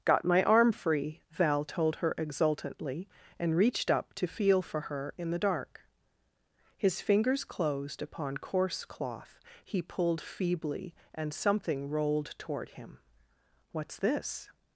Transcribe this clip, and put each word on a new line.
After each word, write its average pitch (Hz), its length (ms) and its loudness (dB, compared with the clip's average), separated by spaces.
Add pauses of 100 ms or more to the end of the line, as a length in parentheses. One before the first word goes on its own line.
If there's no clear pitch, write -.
"Got - 220 4
my 175 180 4
arm 226 280 6
free," 156 580 -2
Val 151 340 2
told 160 340 0
her - 200 0
exultantly 156 880 -2 (300)
and 170 180 0
reached 208 360 2
up - 240 0
to - 100 -2
feel 190 360 2
for 156 200 -6
her 139 360 -6
in 170 120 -4
the 170 80 -2
dark. 170 440 -2 (960)
His - 240 0
fingers 220 420 2
closed 143 580 -4
upon 143 360 -6
coarse - 480 -2
cloth. - 540 -8 (240)
He - 180 -2
pulled 170 380 0
feebly 170 760 -4 (180)
and 151 200 -4
something 160 560 0
rolled 151 500 0
toward 139 300 -6
him. 127 280 -14 (760)
"What's - 260 -6
this?" - 520 -2 (260)